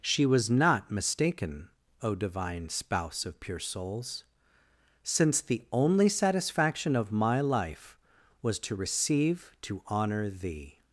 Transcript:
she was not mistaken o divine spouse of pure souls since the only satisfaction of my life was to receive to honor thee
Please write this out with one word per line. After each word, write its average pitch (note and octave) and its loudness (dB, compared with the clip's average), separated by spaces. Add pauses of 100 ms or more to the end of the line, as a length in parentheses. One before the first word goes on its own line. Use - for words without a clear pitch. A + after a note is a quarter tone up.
she - 2
was B2+ 4
not C3 4
mistaken F#2+ -2 (320)
o A2 -2
divine F2+ -6
spouse - -4
of D#2+ -10
pure F2 -8
souls G2 -8 (800)
since D#3 4
the A#2 -2
only F#3 4
satisfaction F3 0
of G#2+ 0
my A2 2
life A#2 -4 (440)
was A2+ -2
to - -6
receive D3 0 (100)
to G2 -6
honor G#2 0
thee E2+ -8 (140)